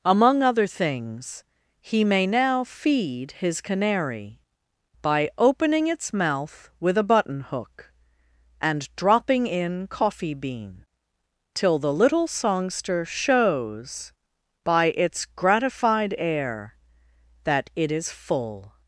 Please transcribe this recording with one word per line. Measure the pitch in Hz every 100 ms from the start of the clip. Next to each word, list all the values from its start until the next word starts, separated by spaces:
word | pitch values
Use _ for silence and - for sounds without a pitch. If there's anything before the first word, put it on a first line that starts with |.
Among | 180 196 240 277
other | 262 233
things, | 202 - 165 131 117 113 - - _ _ _ _
he | - 220
may | 208 196
now | 190 233 262 254
feed | 247 - 302 277 170 123 135
his | - 180 165
canary | - 190 208 196 147 113 104 117 _ _ _ _ _ _
by | 151 151 151 -
opening | 240 269 311 311 320
its | 330 -
mouth | 208 170 139 151 - - _
with | 175 190
a |
button | 202 220 - 139
hook | 131 131 107 - - _ _ _ _ _ _ _
and | 156 151 139
dropping | - 185 233 - 254 240
in | 175 175 180 190
coffee | - 214 - 170
bean | 139 135 120 101 92 - _ _ _ _ _ _
till | - 190 156
the | 143
little | 147 254 330 330
songster | - 226 185 185 - - 175
shows | 165 - - 254 220 143 113 107 123 - - _ _ _ _ _
by | - 165 165
its | - 175 -
gratified | - - 185 214 262 - 233 220 208 190
air | 170 156 131 110 104 _ _ _ _ _ _ _
that | - 143 -
it | - 156
is | 156 -
full. | - - 151 113 104 101 _